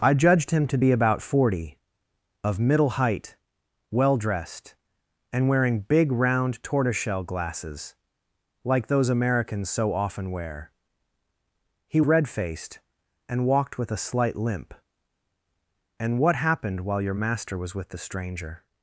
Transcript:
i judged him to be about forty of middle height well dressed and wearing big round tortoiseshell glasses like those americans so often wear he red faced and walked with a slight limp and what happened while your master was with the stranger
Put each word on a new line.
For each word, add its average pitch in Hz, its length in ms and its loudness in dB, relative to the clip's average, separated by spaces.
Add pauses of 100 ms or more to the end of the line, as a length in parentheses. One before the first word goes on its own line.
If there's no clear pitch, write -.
i 139 120 6
judged 165 340 4
him 151 200 2
to 135 100 0
be 131 160 4
about 113 280 4
forty 98 560 0 (680)
of 104 160 0
middle 139 300 4
height 117 440 -2 (560)
well 135 260 2
dressed 101 600 -6 (560)
and 131 160 2
wearing 127 320 2
big 151 320 2
round 127 500 0
tortoiseshell 113 640 -2
glasses 85 720 -8 (640)
like 127 240 0
those 139 220 2
americans 120 600 0
so 107 240 -2
often 95 380 -4
wear 80 400 -8 (1160)
he 156 180 2
red 156 240 2
faced 85 500 -8 (480)
and 123 180 -2
walked 135 320 0
with 117 140 -4
a 101 60 -2
slight 120 400 -2
limp 104 360 -4 (1300)
and 117 180 0
what 156 180 2
happened 123 440 -2
while 101 220 -2
your 98 180 -2
master 110 380 -4
was 90 180 -6
with 95 140 -6
the 90 80 -10
stranger 87 680 -8 (200)